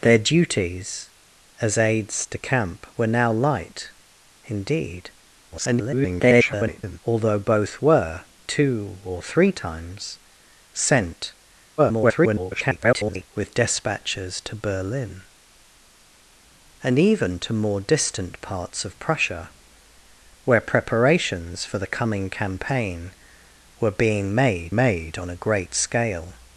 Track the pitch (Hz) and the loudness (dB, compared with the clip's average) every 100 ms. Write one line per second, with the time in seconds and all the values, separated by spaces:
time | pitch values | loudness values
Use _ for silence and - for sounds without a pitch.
0 | 117 117 107 165 170 - 87 90 95 - | 8 6 6 2 2 0 -2 -6 -10 -12
1 | - _ _ _ _ - 113 104 110 110 | -14 _ _ _ _ -4 -2 2 2 2
2 | 101 - - - - 131 95 - - - | -2 -6 -6 -8 0 0 0 -6 -12 -2
3 | 113 117 120 110 139 120 80 - - - | 0 2 2 2 2 0 -6 -14 -16 -18
4 | - _ _ _ - 104 98 156 113 87 | -20 _ _ _ -8 -6 -2 -4 -4 -10
5 | - - _ _ _ - 127 123 110 131 | -16 -20 _ _ _ -8 0 0 0 0
6 | 135 90 123 120 - 104 110 - 101 85 | 0 4 6 6 4 0 -4 -4 -12 -6
7 | - 113 110 104 101 107 101 - 139 156 | -2 0 2 0 2 2 0 0 4 4
8 | 82 80 - _ - - 139 117 101 95 | 2 -8 -16 _ -6 0 0 0 -6 -10
9 | 95 92 - - 196 - 87 80 85 95 | -10 -8 -2 2 2 2 -8 -8 -12 -12
10 | - - - _ _ - _ - - 139 | -14 -16 -20 _ _ -20 _ -6 2 2
11 | 87 - - - _ _ _ - 131 113 | 2 -8 -14 -14 _ _ _ 2 4 6
12 | 113 - 156 104 92 101 - - 113 - | 4 6 2 2 -2 -2 -2 2 2 2
13 | 107 92 - - 98 - 113 - 107 101 | 0 -4 -8 -6 -2 0 0 0 -4 -4
14 | - - 92 - - 107 104 95 95 135 | -6 -8 -8 -10 -10 -8 -4 -4 -4 -4
15 | 110 92 - - _ _ - _ _ _ | -6 -12 -20 -20 _ _ -20 _ _ _
16 | _ _ _ _ _ _ - - 135 127 | _ _ _ _ _ _ -20 -4 2 4
17 | 196 214 92 90 - 113 107 101 95 117 | 4 4 0 -4 -4 -2 0 -2 0 0
18 | - - 90 - - 95 87 - 101 - | 0 -4 -8 -10 -8 -8 -6 -8 -10 -8
19 | - 156 - 85 82 - - - _ - | -4 -2 -2 -4 -12 -20 -20 -20 _ -20
20 | - - - - - 113 - 117 - 117 | -20 -20 -20 -6 2 2 4 -2 0 2
21 | 127 175 - 90 82 87 - 104 95 - | 4 4 0 -6 -8 -10 -6 -6 -4 -2
22 | 117 104 95 - 101 92 - 135 104 85 | -2 -2 -4 -4 -4 -4 -4 -2 -2 -8
23 | 87 - - - - - - - 113 - | -12 -16 -20 -20 -20 -20 -20 -2 -2 2
24 | 113 104 98 107 135 90 82 101 127 90 | 0 2 0 2 2 0 -2 2 2 0
25 | 80 85 90 87 107 104 85 - - 120 | -6 -10 -10 -6 -2 0 -2 -6 -2 -2
26 | 117 87 87 - - | -2 -4 -8 -18 -20